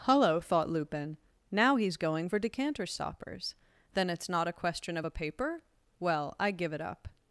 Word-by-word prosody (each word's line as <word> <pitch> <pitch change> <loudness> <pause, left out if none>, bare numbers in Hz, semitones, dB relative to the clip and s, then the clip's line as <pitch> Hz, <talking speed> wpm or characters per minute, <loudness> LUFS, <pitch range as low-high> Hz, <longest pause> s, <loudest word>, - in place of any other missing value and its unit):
"Hullo!" 260 - +7
thought 170 -2 +2
Lupin. 155 -1 -3 0.3
"Now 240 +7 +7
he's 195 -9 +2
going 160 +1 0
for 210 +3 +1
decanter 265 +6 -1
stoppers! - - -6 0.4
Then 190 -2 +3
it's 170 +1 -3
not 170 -1 +2
a 170 - -1
question 175 0 -3
of 160 0 -2
a 165 - -2
paper? 260 - -4 0.4
Well, 165 -5 0
I 205 +1 +3
give 175 -4 -3
it 150 - -5
up." - - -8
175 Hz, 180 wpm, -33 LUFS, 160-210 Hz, 0.4 s, Hullo